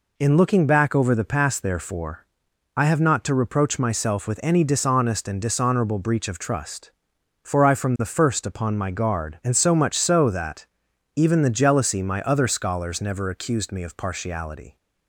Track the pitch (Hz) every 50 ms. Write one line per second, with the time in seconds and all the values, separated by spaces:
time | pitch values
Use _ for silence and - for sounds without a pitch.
0 | _ _ _ _ 143 143 143 165 185 - - 190 160 131 151 147 147 139 - 139
1 | 131 123 123 110 104 _ - 143 143 139 - - - 98 90 82 - - 95 85
2 | 82 78 76 - _ _ _ _ _ _ _ _ _ _ _ 131 143 151 160 147
3 | 160 160 156 123 _ - 139 131 123 - - 147 147 139 - - 127 117 110 -
4 | - 117 104 101 - - 107 - - 151 170 175 160 135 143 127 - 139 131 131
5 | 123 117 110 - - 104 98 98 101 117 - - 127 123 127 123 117 104 107 101
6 | 87 113 117 110 - - 90 - - - 117 80 73 - - - - - _ _
7 | _ _ _ _ _ _ _ _ _ - - 143 143 139 139 - - 131 123 -
8 | 113 - - - 160 139 - - - 110 - - 110 107 107 104 98 95 92 107
9 | 113 110 104 85 78 78 78 - - 123 123 - - 175 170 160 143 107 - -
10 | - - 175 170 151 117 92 90 82 78 73 - - _ _ _ _ _ _ _
11 | _ _ _ 147 160 160 170 165 147 131 110 107 139 139 143 143 123 - - 95
12 | 92 95 95 101 - 120 147 139 131 113 - - - 95 90 90 87 87 87 -
13 | 107 104 98 95 98 92 90 _ - - 117 110 98 - 98 92 87 82 - -
14 | - 95 87 - - 90 85 82 82 78 76 69 - - _ _ _ _ _ _
15 | _